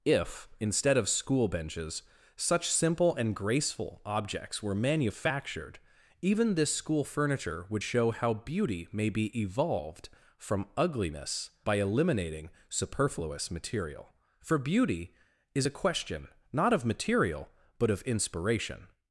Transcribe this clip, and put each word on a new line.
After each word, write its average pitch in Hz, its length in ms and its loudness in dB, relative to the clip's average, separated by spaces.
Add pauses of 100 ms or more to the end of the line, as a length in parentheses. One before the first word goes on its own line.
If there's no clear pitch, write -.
If, 113 420 0 (120)
instead 131 380 2
of 104 120 2
school 131 380 2
benches, 82 560 -6 (320)
such - 320 0
simple 170 480 4
and 113 200 0
graceful 113 680 -2
objects 104 580 -4
were 104 100 0
manufactured, 131 1040 -2 (420)
even 208 340 4
this 156 180 2
school 151 300 0
furniture 123 680 -2
would 104 140 0
show 117 300 2
how 117 220 0
beauty 110 580 -2
may 107 180 0
be 107 300 -2
evolved 101 720 -2 (280)
from 98 400 -2
ugliness 107 760 -2 (140)
by 107 100 2
eliminating 101 760 0 (200)
superfluous - 840 -2
material; 80 580 -6 (300)
for - 180 0
beauty 139 560 0 (400)
is 135 140 2
a 143 60 2
question, - 580 -2 (240)
not 208 220 4
of 131 100 0
material, 110 640 0 (300)
but - 100 4
of 196 140 2
inspiration. 101 880 -2 (220)